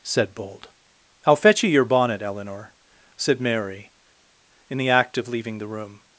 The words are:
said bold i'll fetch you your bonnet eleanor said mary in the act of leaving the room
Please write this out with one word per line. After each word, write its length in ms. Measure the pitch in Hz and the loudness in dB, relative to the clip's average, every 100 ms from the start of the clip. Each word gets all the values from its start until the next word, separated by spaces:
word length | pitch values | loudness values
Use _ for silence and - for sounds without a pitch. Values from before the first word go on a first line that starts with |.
said 320 | - - 101 | -2 -2 -2
bold 360 | 110 98 104 - _ _ _ _ _ | -6 -14 -14 -20 _ _ _ _ _
i'll 100 | - | 2
fetch 260 | 147 214 208 | 6 6 4
you 80 | 214 | 2
your 160 | 143 | 2
bonnet 380 | 117 127 123 104 | 4 2 2 -2
eleanor 500 | 104 101 101 98 110 _ _ _ _ - | -6 -8 -10 -14 -16 _ _ _ _ -6
said 220 | - 131 | -2 0
mary 540 | 123 113 101 95 104 _ _ _ _ _ _ _ _ | 0 -2 -4 -12 -20 _ _ _ _ _ _ _ _
in 80 | 135 | -4
the 120 | 131 | 4
act 280 | 127 123 - | 4 4 -4
of 100 | 110 | -4
leaving 300 | 120 113 107 | -8 -8 -10
the 100 | 107 | -10
room 340 | 107 104 104 _ | -10 -12 -16 _